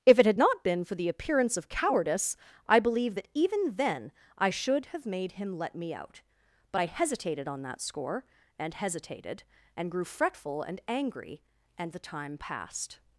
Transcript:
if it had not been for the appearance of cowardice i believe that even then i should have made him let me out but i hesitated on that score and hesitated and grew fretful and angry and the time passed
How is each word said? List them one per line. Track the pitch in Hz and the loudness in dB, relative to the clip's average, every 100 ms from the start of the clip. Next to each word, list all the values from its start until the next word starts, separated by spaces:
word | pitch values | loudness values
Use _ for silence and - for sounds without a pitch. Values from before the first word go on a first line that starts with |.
if | - 240 | 10 10
it | |
had | 220 202 | 8 6
not | 339 508 | 4 4
been | 185 175 | 0 -2
for | 175 | -2
the | 180 170 | -2 -2
appearance | - - 285 240 - | -2 0 2 2 0
of | - | -4
cowardice | - 359 214 156 180 - - - - - | -2 2 2 2 0 -2 -6 -14 -18 4
i | 226 | 6
believe | 233 233 240 196 | 6 0 -2 -4
that | - | -6
even | 294 370 415 370 190 | 0 2 2 -2 0
then | 269 143 110 _ - - | -2 -2 -8 _ -20 -2
i | 196 | 0
should | - - 277 277 | 0 0 0 -2
have | 339 240 | -8 -6
made | 185 185 | -4 -6
him | 185 202 175 | -6 -8 -6
let | 165 | -6
me | 170 170 | -6 -8
out | 113 73 - _ _ _ _ _ | -8 -12 -18 _ _ _ _ _
but | 190 | -2
i | 170 | -2
hesitated | - 330 262 180 143 139 | -2 -2 -2 -4 -4 -4
on | 139 | -6
that | 135 - | -8 -8
score | - 151 131 214 _ _ _ - | -8 -6 -6 -6 _ _ _ -10
and | 156 | -8
hesitated | - 202 175 - 117 - 185 - _ _ - | -4 -4 -4 -8 -10 -10 -10 -12 _ _ -8
and | 175 | -4
grew | 180 | -4
fretful | 175 - 339 - 147 147 | -6 -2 -2 -2 -8 -6
and | - 170 - | -6 -8 -6
angry | 247 277 - 85 151 _ _ _ - | -4 -4 -6 -14 -16 _ _ _ -10
and | 170 | -8
the | 170 | -8
time | - 156 143 147 | -10 -10 -8 -10
passed | - 135 82 - - - _ | -8 -8 -8 -10 -10 -12 _